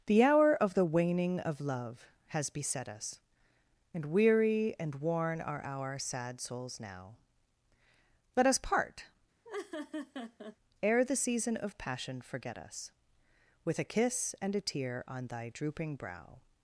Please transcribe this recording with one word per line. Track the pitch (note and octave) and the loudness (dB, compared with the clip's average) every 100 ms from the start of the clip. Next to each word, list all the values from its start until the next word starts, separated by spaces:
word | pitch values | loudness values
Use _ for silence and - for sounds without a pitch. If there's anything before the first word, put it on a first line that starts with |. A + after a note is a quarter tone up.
| - | 6
The | G#3 | 8
hour | B3+ D4+ D4+ | 8 8 8
of | D4+ G#3 | 6 4
the | F#3+ | 4
waning | F3 E3 E3+ F3 F3+ F3+ | 4 4 4 2 0 0
of | E3+ C#3+ | -2 -4
love | C#3+ B2+ A#2+ A#2 - _ _ | -4 -4 -6 -12 -20 _ _
has | D#3 C#3 | -4 -2
beset | D3 C#3 C#3 A#2+ | -4 -4 -4 -6
us, | G#2+ - - _ _ _ _ _ _ _ | -8 -10 -12 _ _ _ _ _ _ _
And | E3+ D3 | -8 0
weary | F3+ A3 A3 A3 G#3+ A3 - | 6 6 6 4 2 0 -2
and | D#3 | -6
worn | C#3 D#3 E3 E3 E3 | -2 0 0 0 -2
are | - D3 | -4 -6
our | C#3 C3+ C3+ C3+ | -6 -6 -6 -4
sad | - C3 B2 B2 | -4 -4 -6 -8
souls | - B2 B2+ - | -8 -6 -8 -10
now; | G#2+ F#2 F#2 A2+ _ _ _ _ _ _ _ _ _ _ _ | -10 -12 -16 -20 _ _ _ _ _ _ _ _ _ _ _
Let | - B3+ | 4 4
us | B3+ | 4
part, | - G4 - - - _ _ _ A#4 G#4 - D#4 D4 D#4 - C4+ A3+ _ G#3 - _ _ | 0 -2 -2 -10 -20 _ _ _ -10 -10 -8 -10 -8 -8 -8 -12 -12 _ -16 -16 _ _
ere | G3+ A#3+ | 2 4
the | B3+ | 2
season | C4+ - A#3+ A#3 A3+ | 0 0 0 0 -2
of | G#3 - | -4 -6
passion | - B2+ - C3 | -8 -6 -8 -10
forget | - B2+ A#2+ G#2 | -8 -8 -8 -10
us, | - - - _ _ _ _ _ _ _ | -12 -14 -14 _ _ _ _ _ _ _
With | E3+ D#3+ | -4 -2
a | |
kiss | - G#3+ B3 - - - | -2 2 2 0 -6 -4
and | G3 G3+ | -4 -2
a | |
tear | - D3 B2+ B2 - | -4 -4 -4 -6 -8
on | C3 B2+ | -10 -8
thy | A#2+ A#2 | -8 -10
drooping | - D3 D3 D#3+ C#3 | -6 -6 -4 -6 -6
brow. | G2 F2 - C3 _ _ | -8 -12 -16 -20 _ _